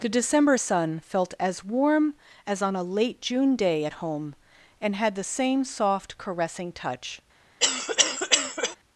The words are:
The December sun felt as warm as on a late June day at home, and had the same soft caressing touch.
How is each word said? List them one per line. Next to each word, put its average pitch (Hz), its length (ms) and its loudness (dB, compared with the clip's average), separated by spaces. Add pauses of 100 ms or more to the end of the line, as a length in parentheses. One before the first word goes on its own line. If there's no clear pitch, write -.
The 233 80 -2
December 269 480 4
sun 165 460 0
felt - 400 -2
as 185 240 -2
warm 294 500 2 (300)
as 202 160 -2
on 196 140 0
a 185 80 -2
late 208 360 0
June 262 360 2
day 170 280 2
at 151 120 -4
home, 151 400 -6 (440)
and 208 160 -2
had 214 200 0
the 190 80 -6
same 262 420 0
soft 196 540 -2
caressing 175 520 -4
touch. - 520 -8 (1700)